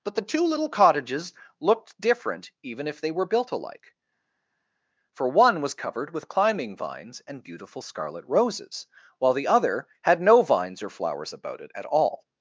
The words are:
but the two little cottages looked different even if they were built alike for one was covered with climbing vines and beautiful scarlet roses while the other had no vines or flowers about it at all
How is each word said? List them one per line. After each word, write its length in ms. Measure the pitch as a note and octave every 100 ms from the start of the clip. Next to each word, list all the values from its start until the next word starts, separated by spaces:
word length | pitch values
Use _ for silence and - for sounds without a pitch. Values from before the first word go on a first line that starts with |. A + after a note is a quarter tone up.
but 120 | G3+
the 80 | G#3+
two 220 | G#3 D#4
little 240 | E4+ D#4 D4+
cottages 640 | G#3+ F#3 D3 B2 C#3 F3+ _ - _
looked 400 | E3 A3+ - _
different 500 | A3+ A#3+ A2 E2+ - _
even 240 | B2+ A#2 D3+
if 120 | D3
they 120 | D#3
were 160 | D#3+ F3+
built 240 | A3+ A#3+
alike 420 | A2 C#2 - _ _ _ _ _ _ _ _ _ _ _ _ _
for 160 | - C3
one 320 | D3+ B3 F3+
was 140 | C#3
covered 400 | - B2 A2+ D3
with 160 | D#3+ -
climbing 440 | - G#3+ G#3 A#2
vines 460 | F#2 C#2+ C2 G2+ - -
and 180 | C#3
beautiful 380 | - E2 G2+ C3+
scarlet 420 | - - D#2 E2+
roses 640 | - D#3 A#3+ - - - - _ _ _
while 140 | C3
the 160 | C3 C#3
other 400 | A3+ E3 G#2+ - _
had 180 | - E3+
no 200 | F#3 A#3
vines 400 | F#3+ G#2 F2+ F#2
or 80 | G2+
flowers 440 | - E2+ D2 D#2
about 280 | C#2+ D2 C2
it 120 | D2+
at 140 | - G2
all 400 | D3+ C#3 - _ _